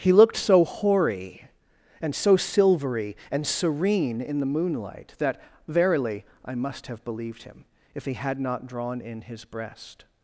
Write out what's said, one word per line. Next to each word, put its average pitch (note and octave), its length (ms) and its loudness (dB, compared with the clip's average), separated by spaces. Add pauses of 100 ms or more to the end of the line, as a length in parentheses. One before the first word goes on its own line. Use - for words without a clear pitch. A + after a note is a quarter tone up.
He F#3 120 4
looked A3 220 8
so F3+ 300 6
hoary, C3 800 -2 (560)
and D3+ 140 -4
so G3+ 200 6
silvery, C#3 800 2 (140)
and C#3+ 160 -2
serene D#3 760 0
in C#3+ 200 -4
the C3+ 80 -2
moonlight, C#3 720 -4
that C#3 200 -2 (280)
verily D3 580 0 (180)
I B2+ 120 -10
must B2+ 320 -6
have A#2 180 -12
believed A2+ 380 -8
him, - 240 -20 (280)
if D3 120 -10
he C3+ 80 -4
had C3 260 -6
not B2+ 260 -4
drawn B2 360 -6
in A2+ 180 -10
his A2 240 -14
breast. - 600 -14 (180)